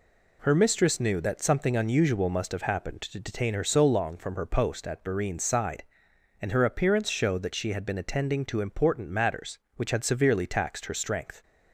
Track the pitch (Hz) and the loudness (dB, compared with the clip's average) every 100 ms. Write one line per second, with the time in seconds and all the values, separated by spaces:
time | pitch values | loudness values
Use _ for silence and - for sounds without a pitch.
0 | _ _ _ _ 139 151 226 - 175 - | _ _ _ _ 2 4 4 4 2 2
1 | 117 92 90 - - 139 131 120 110 131 | 0 2 -2 -2 0 2 2 0 2 4
2 | 160 107 90 90 90 92 - 98 78 78 | 4 2 2 0 -2 -4 -2 -2 -4 -10
3 | - 101 - - 120 101 95 147 147 110 | -12 -10 -10 -4 -2 -2 2 4 6 4
4 | 82 85 98 92 85 - 101 - - 80 | 0 -6 -8 -6 0 0 0 -2 -10 -8
5 | 95 95 101 85 - 123 101 73 - _ | -4 -2 -2 -4 -2 -2 -2 -8 -16 _
6 | _ _ _ _ 104 127 123 - 180 208 | _ _ _ _ -2 2 2 2 2 2
7 | 214 - 113 92 92 - 110 98 101 98 | 0 0 0 0 -4 -4 -4 -4 -4 -4
8 | - 139 139 139 135 110 98 - 156 143 | -2 -2 -2 -2 -2 -2 -2 2 2 2
9 | 80 98 113 - - - _ - 120 113 | -4 0 0 -2 -12 -16 _ -6 -2 -2
10 | - 123 139 104 90 110 85 - - - | 0 2 4 4 0 -2 -4 -6 -8 -8
11 | - 101 - - _ _ _ | -4 -6 -6 -20 _ _ _